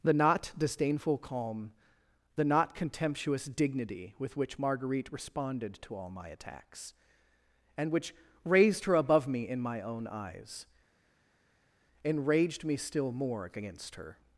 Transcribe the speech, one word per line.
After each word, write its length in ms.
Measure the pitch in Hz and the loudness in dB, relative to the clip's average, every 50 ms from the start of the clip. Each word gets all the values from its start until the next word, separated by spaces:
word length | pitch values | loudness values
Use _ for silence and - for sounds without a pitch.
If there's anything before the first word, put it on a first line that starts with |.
| - | 4
The 100 | 160 151 | 4 4
not 380 | 147 151 156 170 165 - - - | 6 6 6 6 4 0 -6 -4
disdainful 600 | - 156 143 - - 151 143 147 143 - 165 147 127 | -2 -2 -2 2 0 2 2 2 0 0 0 -2 -2
calm, 540 | - - 139 123 117 113 110 110 107 107 - _ _ _ _ _ _ _ _ _ _ _ _ | -2 -6 -6 -4 -4 -4 -6 -6 -8 -10 -14 _ _ _ _ _ _ _ _ _ _ _ _
the 100 | - 151 | 0 2
not 280 | 143 147 156 165 - - | 4 6 4 4 2 -2
contemptuous 720 | - 185 147 - - 165 151 143 - - 151 143 127 - | -6 -6 -6 -4 -2 -2 -2 -2 -2 -2 -2 -2 -2 -2
dignity 720 | 143 120 - 147 139 135 131 120 107 104 90 90 95 - | -8 0 0 0 2 2 -2 -4 -4 -6 -10 -10 -14 -8
with 180 | - 135 - - | -8 -8 -6 -2
which 220 | 143 135 131 - | -2 -4 -4 -2
Marguerite 540 | - 139 135 135 123 131 131 135 135 123 - | -2 0 0 0 0 0 -2 -2 -2 -2 -4
responded 640 | - 143 - - _ 156 139 135 131 123 113 101 98 - - | -10 -12 -12 -8 _ -4 -4 -2 -4 -4 -4 -6 -8 -12 -12
to 120 | - 113 | -10 -10
all 140 | 95 92 90 | -10 -8 -10
my 200 | 92 92 87 82 | -10 -10 -10 -12
attacks, 640 | 76 - - - - 65 - _ - - - - _ _ _ _ _ _ _ _ _ _ _ _ _ _ _ _ _ | -14 -12 -12 -14 -14 -14 -18 _ -18 -16 -16 -16 _ _ _ _ _ _ _ _ _ _ _ _ _ _ _ _ _
and 140 | - 151 156 | -6 -2 0
which 240 | 156 165 - - - - - _ _ _ _ | 0 -2 -2 -4 -14 -16 -20 _ _ _ _
raised 400 | 165 185 190 202 220 196 - - | 4 8 8 8 8 6 2 2
her 100 | 196 180 | 4 4
above 320 | 160 147 131 156 156 127 | 4 6 6 6 6 6
me 220 | 139 131 120 117 90 | 2 -2 -2 -2 -4
in 120 | 127 127 | -4 -4
my 200 | 123 120 117 110 | -2 -4 -4 -4
own 260 | 95 113 117 117 113 | -4 -6 -6 -6 -6
eyes, 600 | - 107 107 101 90 - - - - - - - _ _ _ _ _ _ _ _ _ _ _ _ _ _ _ _ _ _ _ _ _ _ _ _ _ _ _ - | -8 -8 -8 -8 -8 -10 -14 -16 -14 -16 -16 -16 _ _ _ _ _ _ _ _ _ _ _ _ _ _ _ _ _ _ _ _ _ _ _ _ _ _ _ -2
enraged 580 | 151 156 151 135 143 151 160 170 175 151 - - | -2 -2 0 2 4 4 4 4 2 0 -6 -2
me 120 | 156 147 | -2 -2
still 360 | 131 - - - 151 135 131 | -2 -4 -4 -2 -2 -2 -2
more 340 | 120 127 139 127 120 107 92 | -2 -2 -4 -2 -4 -4 -6
against 500 | 90 - 104 104 101 87 - - - - | -8 -8 -10 -10 -10 -10 -12 -14 -14 -12
her. 220 | - 80 78 - _ _ _ _ | -14 -14 -14 -16 _ _ _ _